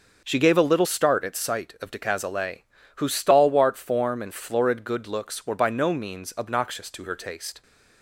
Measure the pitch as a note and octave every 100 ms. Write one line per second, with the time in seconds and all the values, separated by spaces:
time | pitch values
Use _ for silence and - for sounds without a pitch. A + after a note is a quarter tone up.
0 | _ _ - C3 D#3+ E3+ D3 E3 F3+ -
1 | D3+ A#2+ F#2+ - - A2+ E2+ - G#2 G#2
2 | A2 G2+ F#2 G2 F#2 F2 _ _ _ -
3 | C#3+ - - C#3+ C#3+ C#3 C3 - - A#2+
4 | B2 B2 G2+ - - A#2 B2 A#2 G#2+ A#2+
5 | G#2 G#2+ - - - G#2 A#2 A#2 D#3+ D#3+
6 | G#2 F#2 F#2+ - A2+ A#2+ B2 - - -
7 | F#2 F2+ - E2 - - _ _ _ _